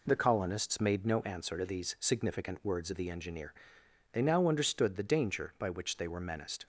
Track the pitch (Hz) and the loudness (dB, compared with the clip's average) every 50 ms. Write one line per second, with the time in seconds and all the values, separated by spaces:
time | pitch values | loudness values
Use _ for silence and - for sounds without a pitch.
0 | _ - 135 - - 127 117 104 92 90 98 107 - - - - 107 104 101 98 | _ 2 2 6 6 6 6 6 4 0 0 -2 -2 -4 0 2 4 4 4 2
1 | 98 110 113 113 - 107 95 87 82 - 82 85 92 92 98 90 87 - - _ | 2 2 2 2 2 -2 -6 -6 -6 -6 -4 -4 -4 -2 -2 -4 -4 -6 -6 _
2 | - - 131 110 - 104 - - 98 - 92 - - 104 92 87 82 87 95 85 | 0 0 0 2 2 -2 -2 -2 -6 -6 -8 -4 -2 -2 -2 -2 -2 -4 -4 -4
3 | 90 87 85 87 85 87 82 80 76 - - - - - - - _ _ _ _ | -4 -4 -4 -6 -6 -6 -8 -8 -8 -10 -14 -18 -20 -20 -20 -20 _ _ _ _
4 | _ _ - 113 127 151 165 180 180 165 151 147 - - - - 127 101 92 98 | _ _ -2 0 2 4 4 4 4 2 2 2 0 -2 2 2 2 2 2 -2
5 | 101 - 151 160 131 101 - - 76 - - _ 107 95 87 92 90 - - - | 0 2 2 2 2 0 -2 -4 -6 -10 -8 _ -4 -4 -4 -4 -6 -6 -4 -4
6 | 90 85 85 87 90 85 78 76 73 - - - - | -4 -6 -4 -6 -6 -6 -6 -8 -8 -10 -10 -10 -8